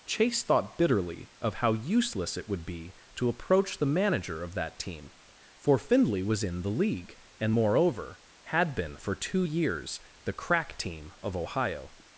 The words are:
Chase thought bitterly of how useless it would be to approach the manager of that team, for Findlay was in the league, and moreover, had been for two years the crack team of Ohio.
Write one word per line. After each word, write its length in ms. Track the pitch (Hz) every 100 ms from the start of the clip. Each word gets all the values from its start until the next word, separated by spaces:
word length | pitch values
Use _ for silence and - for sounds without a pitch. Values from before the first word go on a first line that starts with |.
Chase 380 | - - 240 233
thought 340 | - 131 101 -
bitterly 540 | 165 110 87 85 - -
of 160 | 113
how 180 | - 117
useless 640 | 110 127 233 233 - 85 -
it 120 | 104
would 160 | 95
be 300 | 82 82 85 - - -
to 120 | 120
approach 500 | 120 - 185 190 -
the 80 | 139
manager 560 | 160 208 131 90 80
of 120 | 87
that 260 | 92 80 -
team, 320 | - 80 71 - - - - -
for 220 | - 135
Findlay 440 | - 262 202 95
was 200 | 98 107
in 200 | 101 90
the 80 | 95
league, 480 | 113 214 98 87 - - -
and 140 | 110
moreover, 680 | 113 107 120 175 113 71 95 - -
had 320 | - 160 175
been 220 | 110 80 71
for 180 | -
two 280 | 95 - 185
years 600 | 175 160 147 80 60 - - -
the 80 | -
crack 440 | - - 170 156 -
team 360 | 95 80 78 -
of 140 | 107 90
Ohio. 540 | 80 135 120 76 67 - -